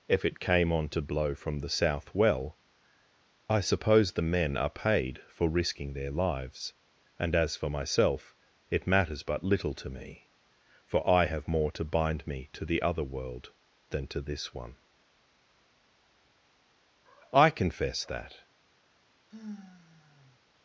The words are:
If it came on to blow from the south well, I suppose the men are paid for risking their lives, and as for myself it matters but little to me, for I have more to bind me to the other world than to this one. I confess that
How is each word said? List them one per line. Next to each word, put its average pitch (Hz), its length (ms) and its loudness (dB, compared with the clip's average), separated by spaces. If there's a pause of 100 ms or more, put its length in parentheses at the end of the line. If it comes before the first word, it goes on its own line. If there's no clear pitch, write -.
If 95 180 2
it 80 140 -2
came 87 320 4
on 78 180 0
to 80 120 -2
blow 73 340 -2
from 76 240 -4
the 73 100 -6
south 73 440 -2
well, 82 440 2 (920)
I 110 100 2
suppose 107 540 4
the - 80 0
men 82 360 2
are 67 120 0
paid 73 580 -2
for - 220 0
risking 78 440 -2
their 69 180 -6
lives, 71 640 -4 (460)
and 85 160 0
as 82 200 2
for - 140 -4
myself 73 640 0 (340)
it - 180 -2
matters 90 360 2
but 76 200 -4
little 90 320 0
to - 140 -10
me, - 400 -14 (560)
for 78 240 0
I 90 160 6
have 80 280 -2
more 78 240 2
to - 120 -4
bind 80 420 0
me 67 260 -8
to - 120 -8
the 80 180 0
other 80 220 0
world 64 480 -10 (380)
than 69 160 -4
to - 140 -6
this 73 340 -8
one. 62 220 -12 (2500)
I 147 180 8
confess - 540 -2
that 60 340 -10 (2250)